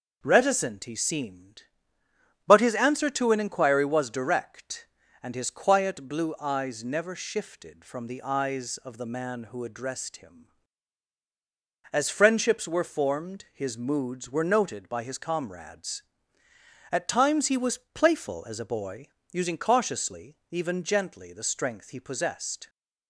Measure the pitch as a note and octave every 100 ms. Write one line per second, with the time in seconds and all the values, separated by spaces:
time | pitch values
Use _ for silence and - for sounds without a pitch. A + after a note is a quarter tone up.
0 | _ _ C3 F#3+ C4+ B3 C#3 G2+ - A2+
1 | - D#3+ A2+ F2+ F#2+ A2 _ _ _ _
2 | _ _ _ _ - G3+ A#3+ G#3 C4 D4
3 | D4 - A#3+ G#3+ G#3 - D3 C#3 C#3+ D#3
4 | B2+ C3 C3 E3+ - - _ - - _
5 | _ _ B2+ B2 A#2+ - - G3 F#3+ F#3
6 | C3+ D3 D#3+ - D3 C#3 C3+ A2+ A#2 D3+
7 | E3+ F3+ - G#3 - - E2 D#2+ - B2+
8 | A#2 B2+ C3 C#3 C3+ C3+ A#2+ - C3+ A2+
9 | A#2 B2 B2+ B2 G#2+ B2 A#2 G#2+ C3 B2+
10 | - - E2 E2 D#2+ _ _ _ _ _
11 | _ _ _ _ _ _ _ _ - D3
12 | C#3 - G#3+ A3 A#3 A3 - E3+ E3 -
13 | C#3 C#3+ F3 F#3+ - _ C3+ A2+ B2 D3
14 | B2+ C3 B2 C#3+ E3 G#3+ G3 G#2 F#2 A#2+
15 | A#2 - - D#3+ A#2+ F2+ D#2 E2 - -
16 | _ _ _ _ _ _ - - - F3
17 | F3 A3+ C#4 D4+ - C4 B3 - _ -
18 | D#4+ D#4+ - E2+ A2 A2 A2 A2+ G2 G#2
19 | D3 _ _ F3 F3+ D#3+ - B3 - A#2+
20 | - F#3 G#2+ _ _ E3+ E3+ F3+ E3+ G3+
21 | F#3 G2 F2+ F2 - - C3+ G#2+ - B2+
22 | - C3 D#3+ - - - - _ _ _